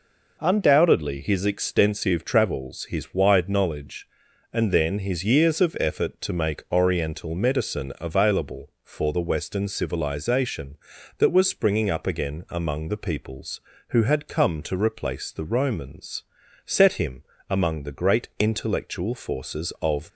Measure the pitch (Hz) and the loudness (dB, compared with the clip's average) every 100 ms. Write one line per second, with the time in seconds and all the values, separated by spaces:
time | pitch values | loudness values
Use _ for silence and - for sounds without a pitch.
0 | _ _ _ _ 160 208 165 143 175 113 | _ _ _ _ 0 2 4 6 6 4
1 | 73 71 73 95 101 101 - - 104 101 | 2 -4 0 0 0 -2 -2 4 4 2
2 | 95 87 - 117 107 71 65 - - 82 | 0 0 2 2 2 -2 -6 -12 -6 -6
3 | - 90 98 98 90 98 92 76 71 - | -4 2 4 4 2 0 0 -2 -10 -16
4 | - _ _ _ _ 117 110 87 80 101 | -18 _ _ _ _ -2 2 2 2 -2
5 | 98 85 98 135 165 156 170 - 80 - | -2 -2 2 4 4 2 0 2 -2 0
6 | 85 _ - 87 80 76 _ 90 92 90 | -4 _ -4 -2 0 -2 _ 2 4 2
7 | 80 80 82 85 120 131 - - 67 - | -2 -4 -6 -2 0 0 -2 -6 -6 -6
8 | 82 95 107 95 67 67 69 _ _ - | -2 2 2 2 -2 -10 -14 _ _ -2
9 | 76 82 85 78 - 101 101 - 82 85 | 0 0 0 -2 -2 -4 -4 -4 -2 -2
10 | 73 73 95 127 127 - 69 71 _ - | -2 -2 0 0 -2 -6 -10 -12 _ -20
11 | - _ 151 175 190 - 107 107 104 80 | -20 _ 4 4 2 0 0 2 0 0
12 | - 80 71 78 - 85 82 76 80 104 | -2 -2 -4 -4 -6 -4 -2 -2 -4 -4
13 | 98 76 - 67 - - _ _ _ 120 | -2 -4 -6 -12 -12 -14 _ _ _ 0
14 | 110 151 - - 120 78 - 92 110 - | 2 0 -2 0 0 0 -4 0 0 0
15 | 69 65 - - 80 117 139 95 67 - | -6 -6 -10 -8 -4 -2 0 -4 -8 -14
16 | - - _ _ _ _ - - 190 - | -12 -14 _ _ _ _ -8 4 4 4
17 | 76 64 _ _ _ 98 87 80 71 69 | -4 -4 _ _ _ 0 2 0 -6 0
18 | 92 113 - _ 107 110 113 90 - - | 2 2 -2 _ 0 0 -2 -2 -4 -6
19 | 98 120 - 65 65 76 85 - 80 73 | -4 -4 -4 -6 -6 -8 -8 -4 -2 -2
20 | 76 | -4